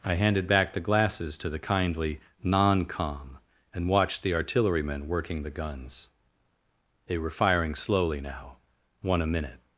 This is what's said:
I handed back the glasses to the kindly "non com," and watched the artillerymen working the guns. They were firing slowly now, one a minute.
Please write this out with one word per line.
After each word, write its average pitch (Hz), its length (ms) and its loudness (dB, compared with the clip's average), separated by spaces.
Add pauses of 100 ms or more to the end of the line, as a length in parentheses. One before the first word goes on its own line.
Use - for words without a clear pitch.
I 92 120 2
handed 98 320 2
back 95 260 4
the 98 60 -4
glasses 98 600 0
to 85 100 -4
the 78 100 -4
kindly 80 640 0 (220)
"non 95 420 4
com," 69 540 -6 (340)
and 87 160 -2
watched 95 340 2
the 92 100 0
artillerymen 80 720 0
working 80 360 -4
the 76 80 -6
guns. 73 560 -8 (1000)
They 87 100 -2
were 80 140 -2
firing 85 440 2
slowly 87 460 0
now, 67 360 -12 (440)
one 92 200 2
a 80 60 0
minute. 80 320 -4 (180)